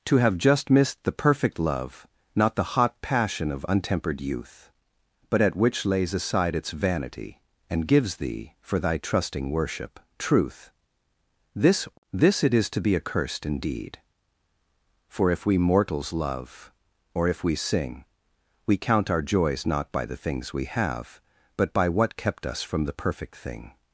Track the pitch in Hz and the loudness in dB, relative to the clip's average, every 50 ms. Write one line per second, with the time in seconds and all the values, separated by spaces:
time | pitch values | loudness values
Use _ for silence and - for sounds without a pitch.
0 | _ - 143 127 123 113 95 85 - 135 143 139 - - 135 139 139 131 - _ | _ 4 4 4 4 4 2 4 4 4 4 4 4 4 6 6 6 2 -2 _
1 | _ - - - - 147 143 - - 113 _ - 82 78 71 64 65 65 - - | _ -6 -4 2 2 2 2 2 0 -4 _ -2 -2 -2 -2 -4 -6 -8 -12 -18
2 | - _ _ _ _ _ _ 104 110 110 _ - 95 - - 127 123 120 _ _ | -20 _ _ _ _ _ _ 2 2 2 _ -2 -4 -2 2 2 2 2 _ _
3 | - - 139 123 113 98 - - 82 76 69 67 67 78 95 101 90 - 98 82 | -6 -2 0 0 0 0 -2 -4 -4 -4 -4 -6 -2 0 0 0 2 0 -2 -2
4 | - 82 71 67 69 69 67 60 60 - - - - _ _ _ _ _ _ _ | 0 -4 -4 -4 -4 -6 -6 -6 -8 -12 -20 -20 -20 _ _ _ _ _ _ _
5 | _ _ _ _ _ _ - 107 107 95 82 90 110 120 117 - - 101 95 95 | _ _ _ _ _ _ 2 4 4 2 4 2 2 2 2 0 -2 0 0 0
6 | 92 85 95 90 - - - 98 90 87 78 80 - - - 76 98 92 90 82 | 0 0 -2 -4 -4 -2 0 0 0 0 -2 -4 -6 -6 -6 -2 -2 0 0 -2
7 | 65 62 - 58 53 50 - _ _ _ _ _ _ _ - 82 80 - 139 147 | -4 -6 -10 -12 -12 -12 -14 _ _ _ _ _ _ _ -4 -4 2 4 4 4
8 | 127 95 - - 73 64 55 55 55 - _ _ _ - 104 90 80 82 82 76 | 4 0 -6 -6 -6 -6 -6 -8 -12 -14 _ _ _ -4 -2 0 0 0 -2 -2
9 | - - - 95 - - - 76 67 69 73 80 78 - - - 64 - _ - | -2 0 0 0 0 -2 -6 -6 -4 -2 -2 -2 -2 -2 -6 -10 -12 -14 _ -20
10 | _ _ _ _ - - 156 113 76 62 - - - - _ _ _ _ _ _ | _ _ _ _ -2 2 4 4 2 0 -6 -18 -20 -20 _ _ _ _ _ _
11 | _ _ _ _ _ _ _ _ _ _ _ 104 110 170 196 - - - _ _ | _ _ _ _ _ _ _ _ _ _ _ 2 2 4 2 2 -4 -10 _ _
12 | _ _ - 92 147 185 202 - - 135 117 113 104 - - 104 85 107 95 82 | _ _ 0 2 4 4 4 2 0 2 4 2 2 0 -4 -2 0 2 0 0
13 | - - - 90 73 67 - - - 78 76 67 76 78 65 57 52 - - _ | -2 -2 -4 -4 -4 -4 -8 -6 -4 -4 -4 -2 -4 -6 -6 -6 -8 -12 -14 _
14 | _ _ _ _ _ _ _ _ _ _ _ _ _ _ _ _ _ _ _ _ | _ _ _ _ _ _ _ _ _ _ _ _ _ _ _ _ _ _ _ _
15 | _ _ - - 98 90 87 - - 104 98 90 90 87 90 98 104 - 82 73 | _ _ -2 0 2 2 2 0 2 2 2 4 4 4 4 4 2 2 -4 -6
16 | 71 - 87 82 78 69 67 64 62 - - - - - _ _ _ _ _ _ | -6 -6 -4 -4 -4 -4 -4 -6 -10 -14 -18 -20 -20 -20 _ _ _ _ _ _
17 | _ _ _ 87 85 87 85 - - 87 78 - - - 107 90 71 62 60 64 | _ _ _ -2 0 0 0 0 0 -2 -2 -2 -2 -2 -2 -2 -2 -4 -10 -14
18 | - _ _ _ _ _ _ _ _ _ _ _ _ - 101 95 - - 117 107 | -18 _ _ _ _ _ _ _ _ _ _ _ _ 0 0 0 2 2 2 2
19 | 98 - 90 82 73 - 104 95 85 76 69 - - 87 78 73 71 _ - 69 | 2 2 0 -2 0 2 2 2 2 2 0 -2 -2 -2 -2 -2 -2 _ -4 -6
20 | 62 55 65 - - 82 71 64 60 - - 69 65 - - 120 107 78 60 60 | -4 -4 -8 -6 -6 -4 -4 -4 -6 -6 -6 -6 -6 -4 -4 -2 -2 -2 -2 -6
21 | 58 - - _ _ _ _ _ _ _ _ - 101 87 _ 104 90 87 85 98 | -10 -14 -20 _ _ _ _ _ _ _ _ -2 -2 0 _ 2 2 2 2 2
22 | 113 110 - - - 107 - - - 67 60 - - - - 80 76 71 - - | 0 0 -2 -4 -4 -4 -4 -4 -8 -8 -6 -6 -6 -4 -2 -2 -2 -2 -4 -4
23 | - 92 80 - - - - - - 67 58 55 58 57 - _ _ _ | -4 -4 -4 -4 -10 -12 -12 -12 -10 -10 -10 -10 -14 -18 -20 _ _ _